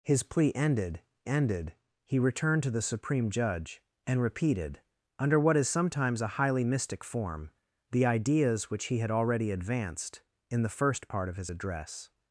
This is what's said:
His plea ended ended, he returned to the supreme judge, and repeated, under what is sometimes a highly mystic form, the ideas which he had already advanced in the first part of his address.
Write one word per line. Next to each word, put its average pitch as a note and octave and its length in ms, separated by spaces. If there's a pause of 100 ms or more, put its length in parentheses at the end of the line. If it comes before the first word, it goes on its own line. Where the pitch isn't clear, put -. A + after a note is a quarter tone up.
His C#3 200
plea D#3 320
ended A2 460 (260)
ended, G#2+ 480 (300)
he C3+ 140
returned D3 460
to C3 60
the A2+ 120
supreme A#2 480
judge, G2 520 (240)
and B2+ 140
repeated, A2 600 (400)
under C#3+ 180
what D3+ 180
is C#3+ 120
sometimes C#3+ 520
a A2 140
highly C3 300
mystic B2 400
form, D#2+ 460 (420)
the B2 140
ideas A#2 640
which G#2+ 160
he B2 120
had A2 120
already A2+ 420
advanced F#2+ 720 (280)
in A#2+ 140
the G#2+ 100
first C#3 340
part F#2+ 200
of F2+ 80
his F2+ 160
address. E2+ 580 (220)